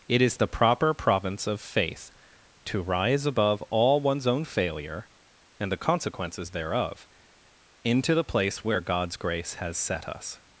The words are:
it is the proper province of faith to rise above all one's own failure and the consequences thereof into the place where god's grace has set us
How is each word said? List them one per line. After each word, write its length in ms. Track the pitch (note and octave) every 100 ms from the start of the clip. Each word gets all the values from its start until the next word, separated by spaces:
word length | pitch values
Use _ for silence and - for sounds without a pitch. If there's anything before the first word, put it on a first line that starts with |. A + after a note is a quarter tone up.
| -
it 140 | B2
is 160 | B2+ -
the 100 | G#2
proper 460 | - A#2 A#2+ D#3
province 540 | D#3 - G2 F#2+ G2+ -
of 140 | G#2
faith 500 | - - E2+ - - - - - _ _
to 160 | - -
rise 440 | F#2 F2+ G#2 C#3
above 360 | C#3 A#2 G#2 G#2
all 380 | - A2+ B2 D3
one's 260 | C#3 C#3 B2+
own 180 | B2+
failure 640 | D#3+ - F2+ D#2+ D2+ D#2 - _ _ _ _ _
and 120 | G2
the 60 | F#2
consequences 760 | - F3 - - F2 - F2
thereof 560 | F2 D#2+ A2+ E2 - - - _ _ _ _ _ _
into 320 | A#2+ B2 C3+
the 80 | E3
place 400 | D#3 A2+ G2 -
where 180 | A2 G2+
god's 360 | - F2+ F2 -
grace 380 | F2+ E2+ E2+
has 220 | - E2+ E2+
set 300 | - E2 -
us 340 | - - - _ _